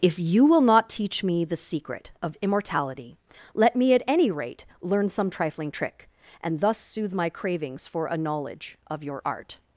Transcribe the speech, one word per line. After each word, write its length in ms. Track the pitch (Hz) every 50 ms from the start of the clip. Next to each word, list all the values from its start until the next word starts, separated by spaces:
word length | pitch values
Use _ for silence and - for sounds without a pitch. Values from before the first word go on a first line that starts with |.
If 160 | - 180 -
you 300 | 185 170 165 175 226 269
will 140 | 294 330 320
not 280 | 269 233 220 226 220 -
teach 340 | - - 208 196 - -
me 220 | - 185 170 170 170
the 120 | 160 170
secret 540 | 160 - - - 147 _ - 123 92 _ - - _
of 160 | - 156 156 -
Immortality, 800 | - 196 202 208 202 - 165 151 143 135 131 135 120 120 - _ _ _ - - - -
let 240 | _ 214 214 247 -
me 160 | 254 254 262
at 100 | 254 247 247 247
any 220 | 285 349 349 226
rate 340 | 165 147 123 123 - - - - - _
learn 300 | - 180 196 202 202 202
some 180 | - - 196 190
trifling 420 | - - 170 156 - - 156 147
trick, 380 | - - 147 120 _ - - - _ _ _ - - _
and 180 | - 165 165 147
thus 180 | 185 208 226 -
soothe 340 | - - - 220 214 196
my 160 | 180 190 170 170
cravings 580 | - - - 190 175 165 151 131 127 - -
for 200 | - - 165 160
a 100 | - 170
knowledge 600 | 160 160 156 151 151 143 120 - 143 - - - _ _
of 180 | _ 151 156 151
your 180 | 139 139 135 _
art. 320 | 143 120 - - - - _ _ _ _